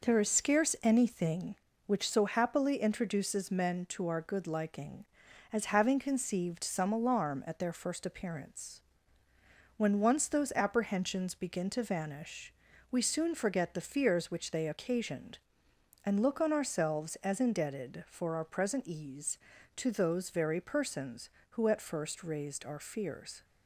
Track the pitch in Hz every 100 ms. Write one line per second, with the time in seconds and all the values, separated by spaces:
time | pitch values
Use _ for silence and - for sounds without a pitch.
0 | - 226 208 - - 294 320 - 226 226
1 | 240 - 165 165 175 - _ _ - 202
2 | - 226 202 - 233 294 277 285 214 208
3 | 226 202 196 202 180 185 180 180 180 -
4 | 175 165 160 196 170 160 160 - 147 -
5 | - _ - - - 214 - 208 220 269
6 | 277 269 - 196 175 170 - - 190 220
7 | 240 240 151 139 - 160 175 - 180 175
8 | 185 - 185 160 - - - - _ _
9 | _ _ _ _ _ - _ - 208 202
10 | 220 294 - 294 277 - 202 - 208 190
11 | 185 190 185 - 180 185 185 254 220 180
12 | 156 143 160 - - _ _ - _ 254
13 | - - 330 311 220 180 170 175 - 285
14 | 262 175 - 170 - 160 160 147 - 247
15 | 214 135 - - _ _ _ _ _ -
16 | 202 202 254 277 320 302 269 - 156 151
17 | 160 - 190 190 254 190 147 139 123 -
18 | - - 170 165 160 - 202 277 165 156
19 | 147 135 147 - - - - - 254 214
20 | 170 175 180 175 156 165 - 294 277 -
21 | 135 113 - _ _ - 220 214 - 160
22 | 151 - 170 151 147 - - 147 - -
23 | 185 - - - _ _